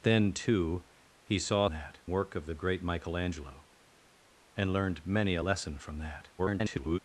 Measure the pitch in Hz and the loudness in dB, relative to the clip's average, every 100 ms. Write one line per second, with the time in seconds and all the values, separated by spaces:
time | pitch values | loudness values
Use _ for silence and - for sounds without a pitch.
0 | 117 113 101 92 - 107 82 87 - - | 6 6 4 2 2 2 2 -2 -8 -20
1 | - - - 101 - 101 101 78 76 - | -20 -20 -2 -2 2 4 4 0 -10 -14
2 | - 92 98 87 78 80 92 92 90 85 | -2 -2 0 -6 -6 -4 -2 -2 -2 -4
3 | 87 87 90 80 69 69 - _ - - | -4 -2 -2 -4 -12 -16 -20 _ -20 -20
4 | - _ _ _ _ - 98 95 95 82 | -20 _ _ _ _ -2 0 2 0 -2
5 | 90 104 101 87 87 95 90 73 - 78 | 0 2 2 2 0 -2 -4 -8 -10 -8
6 | 78 78 - - 95 101 107 - 71 87 | -8 -10 -16 -2 0 0 -2 -2 -2 -2